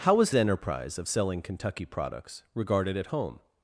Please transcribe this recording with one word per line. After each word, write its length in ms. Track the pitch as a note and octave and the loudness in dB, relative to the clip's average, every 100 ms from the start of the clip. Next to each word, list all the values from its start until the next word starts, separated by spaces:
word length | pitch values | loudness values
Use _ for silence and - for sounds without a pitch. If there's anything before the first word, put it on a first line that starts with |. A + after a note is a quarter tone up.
How 140 | F3+ | 6
was 160 | G#3+ A3 | 6 6
enterprise 640 | C3 G#2 G2 G2+ C2 B1+ - | 4 4 2 -2 -4 -6 -8
of 120 | E2+ | -4
selling 340 | - F#2+ F2+ | 0 0 -2
Kentucky 420 | - F#2 G#2 - | -6 -6 -6 -6
products 600 | E2+ - C#2 A#1+ - - _ | -8 -6 -6 -8 -14 -20 _
regarded 420 | A#2 G#2 G2 F#2+ G2 | -6 0 2 2 -2
at 120 | F#2+ | -4
home? 320 | D3+ F2+ A1+ _ _ | -4 -6 -8 _ _